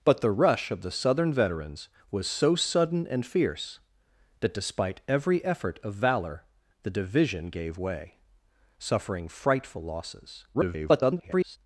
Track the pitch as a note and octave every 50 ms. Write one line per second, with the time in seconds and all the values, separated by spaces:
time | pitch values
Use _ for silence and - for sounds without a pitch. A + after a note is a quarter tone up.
0 | _ D3+ D3 - - A2+ G2 G#2 F3 E3 B2 - - - A2 F2 F#2 F2+ - -
1 | - B2+ C3+ D3+ E3+ E3 D3 C3 A2 F#2 F2 D#2+ D2+ D2+ C#2+ - - _ _ _
2 | _ _ - G2 F#2 - - - D3 D3 F3 E3+ - - - F3 E3+ E3 E3+ E3+
3 | E3+ - B2+ B2+ A#2+ - - F#3 D3+ F#2 D#2 - - - - - _ _ _ _
4 | _ _ _ _ _ _ _ _ - A2 - G2+ - - - - G2 F#2 G2 -
5 | _ - C3+ D3 D3 F3+ F3+ F3 - F#3 E3+ - - F2+ E2+ - - G#2+ G2 G2+
6 | A#2+ B2+ B2+ A2 E2+ E2 D2 - _ _ _ _ _ _ _ _ - G#2+ F#2 G#2
7 | F#2+ F#2 G#2 D3 E3 A#2 G2 E2 D#2+ F2 - F2+ E2 E2 D#2+ F2 F2+ F#2+ F2+ D2
8 | D2+ - _ _ _ _ _ _ _ _ _ _ _ _ _ _ - - A#2 G2+
9 | - - G2 F2 E2+ D#2+ - - - C#3 C3+ C3 - - - F#2 D#2+ E2 D#2+ E2
10 | - - - - - - - - - _ _ B2+ - F2+ E2 D#2 D#2 D2+ D#3 -
11 | C3 B2+ F3+ F3 _ - - F#3 F#3 - - _ _